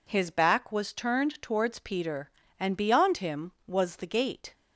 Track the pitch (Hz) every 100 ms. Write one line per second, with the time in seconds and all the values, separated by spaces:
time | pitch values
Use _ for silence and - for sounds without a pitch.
0 | _ 202 175 - 165 226 - 208 202 -
1 | 240 254 285 - - 214 226 226 - 185
2 | 165 143 143 _ _ _ 190 190 208 247
3 | 392 359 180 147 175 _ - 185 180 -
4 | 175 220 254 - - _ _